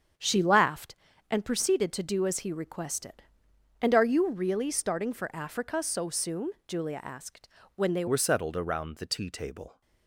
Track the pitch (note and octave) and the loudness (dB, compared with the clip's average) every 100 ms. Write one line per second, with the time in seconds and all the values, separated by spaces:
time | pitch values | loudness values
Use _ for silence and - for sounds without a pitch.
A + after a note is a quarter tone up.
0 | _ _ - G#3 F3 G#3 D#3+ D#3 - - | _ _ 0 2 6 8 6 0 -14 -20
1 | _ _ _ G#3+ G#3 A#3+ - F#4+ F#3 - | _ _ _ -2 0 -2 2 2 2 -2
2 | F3 G3 F#3+ F3+ G3 D#3+ D#3+ - D#3+ - | -2 0 0 0 -4 -6 -8 -8 -6 -6
3 | - - _ _ _ _ _ _ A#3+ A#3 | -8 -18 _ _ _ _ _ _ 4 6
4 | A#3 C#4 F#4 G3 F#3 G3 C#4 - - E3+ | 6 4 2 0 0 0 -2 -2 -2 -2
5 | A3 A#3+ F#3 E3 D3+ - B3 D#4+ D#4 - | -4 -4 -8 -6 -6 -6 -4 -4 -2 -4
6 | E3+ - F3 E3 D4 - - F3 D#3 C#3 | -2 -2 -2 -2 -4 -8 -6 -4 -4 -6
7 | C3+ C3 - - - _ - - F#3+ F3 | -10 -12 -14 -18 -20 _ -20 0 2 2
8 | F3 C3+ - B2 D#2 F2 E2+ D#2+ D#2+ D#2 | 2 2 4 2 2 -2 -2 -2 -4 -8
9 | E2+ - F#2 - C#2 - - _ _ _ | -8 -6 -6 -6 -8 -8 -16 _ _ _